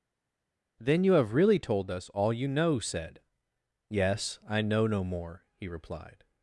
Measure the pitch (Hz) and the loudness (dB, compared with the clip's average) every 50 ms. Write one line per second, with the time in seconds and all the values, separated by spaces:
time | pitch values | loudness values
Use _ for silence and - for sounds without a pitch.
0 | _ _ _ _ _ _ _ _ _ _ _ _ _ _ _ _ 113 127 151 175 | _ _ _ _ _ _ _ _ _ _ _ _ _ _ _ _ 0 0 2 4
1 | 190 190 185 156 123 104 110 143 185 214 214 - - - 110 98 95 95 90 92 | 4 4 6 4 4 4 2 4 4 6 4 2 2 0 -2 -2 0 -4 -6 -8
2 | - - - 101 101 110 117 120 131 139 135 147 165 170 151 113 - - - 87 | -8 -6 -2 0 0 0 0 -2 -4 -2 -2 0 0 0 0 -2 -2 -4 -6 -6
3 | 80 - - - _ _ _ _ _ _ _ _ _ _ _ _ _ _ 107 98 | -8 -8 -16 -20 _ _ _ _ _ _ _ _ _ _ _ _ _ _ 0 0
4 | 92 95 101 110 - - - - - - 107 107 110 104 107 110 110 110 107 101 | 2 2 0 -2 -4 -10 -10 -14 -10 -4 -2 -2 0 0 2 2 2 2 0 -2
5 | 92 92 90 87 87 85 82 - _ _ _ _ 104 90 85 80 - - 87 82 | -2 -4 -4 -6 -8 -10 -14 -16 _ _ _ _ -12 -10 -10 -12 -12 -12 -12 -12
6 | 85 85 - _ _ _ _ _ | -12 -18 -20 _ _ _ _ _